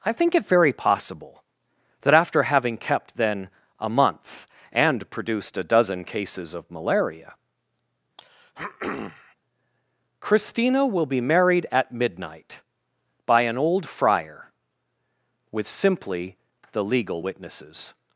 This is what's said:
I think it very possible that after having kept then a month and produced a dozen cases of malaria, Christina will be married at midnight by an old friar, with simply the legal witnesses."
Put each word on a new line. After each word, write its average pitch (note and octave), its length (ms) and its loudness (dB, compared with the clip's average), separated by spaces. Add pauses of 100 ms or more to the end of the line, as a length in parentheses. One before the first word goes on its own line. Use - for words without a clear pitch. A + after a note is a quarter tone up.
I - 80 0
think E4+ 220 2
it D4+ 120 2
very F3 280 4
possible D#2+ 680 -2 (580)
that D3 120 4
after D#3+ 300 2
having A#2+ 340 0
kept - 400 -4
then G#2 320 -2 (300)
a A2 100 -4
month A2+ 580 0 (240)
and B2+ 400 0
produced G#2+ 460 -4
a F#2+ 60 -2
dozen F#2 420 2
cases F2+ 500 -8
of E2+ 160 -12
malaria, F2 640 -4 (2750)
Christina B3+ 680 0
will F#3 220 0
be B2+ 140 0
married F3+ 500 4
at C3 200 0
midnight F2+ 680 -6 (640)
by A#2 160 6
an A#2+ 160 -2
old E3+ 300 -2
friar, F2 640 0 (1000)
with G#2+ 160 -4
simply F#2+ 720 -2 (340)
the G#2 120 -2
legal G2 400 -2
witnesses." E2 720 -10 (220)